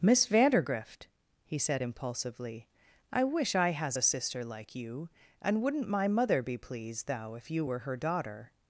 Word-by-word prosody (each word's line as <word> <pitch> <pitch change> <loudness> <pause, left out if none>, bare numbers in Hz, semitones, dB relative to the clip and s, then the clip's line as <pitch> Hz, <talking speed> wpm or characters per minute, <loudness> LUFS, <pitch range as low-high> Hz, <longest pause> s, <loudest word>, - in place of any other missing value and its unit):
"Miss 245 +5 +8
Vandergrift," 245 +3 +3 0.4
he 150 - -5
said 135 -2 +1
impulsively, 120 -1 -6 0.4
"I 255 - +3
wish 290 -4 0
I 175 -2 +4
has 150 -4 -2
a 130 - -1
sister 125 0 +3
like 110 -1 -12
you, 125 +6 -8 0.3
and 215 +3 +1
wouldn't 280 -3 -1
my 200 -1 +1
mother 210 - +3
be 125 0 -5
pleased, 115 -2 -8
thou, 110 -5 -5
if 120 +6 -14
you 160 -1 -1
were 125 -3 -3
her 130 +1 -5
daughter. 125 -7 -4
135 Hz, 175 wpm, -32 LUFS, 120-200 Hz, 0.4 s, Miss